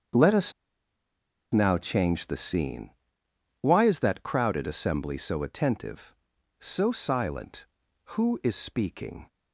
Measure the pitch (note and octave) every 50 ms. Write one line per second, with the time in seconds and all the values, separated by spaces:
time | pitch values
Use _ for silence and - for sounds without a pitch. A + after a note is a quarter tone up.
0 | _ _ - A#2+ C#3+ F#3+ G#3+ G#3 F3+ - - _ _ _ _ _ _ _ _ _
1 | _ _ _ _ _ _ _ _ _ _ - G#2+ G#2 G2 F#2 E2+ - - - G#2
2 | F#2 F2 F2 E2+ - - D2 - - - - F2 D2+ C2+ A#1+ A#1 G#1+ G#1+ _ _
3 | _ _ _ _ _ _ _ _ _ _ _ _ - C3 E3+ G3+ A#3 A3+ F3 -
4 | - G#2 F#2 - _ - - C3 A#2+ A2 F2+ D#2 C2+ D#2+ D#2 - - F#2+ D#2 D2
5 | C#2 D2 C#2+ C#2+ - - E2+ D2+ D2 C#2 - - D#3 C#3 A2 - - A1 - -
6 | - - _ _ _ _ _ _ _ _ _ _ - - - - G3 A#3 A#3+ -
7 | - - C3+ B2+ A2+ E2+ C#2+ B1+ - - - - - _ _ _ _ _ _ _
8 | _ - - - A3+ A#3 A#3+ - - A#2+ G#2 - - - _ A#2+ G#2+ E2+ _ -
9 | - - C2 - - _ _ _ _ _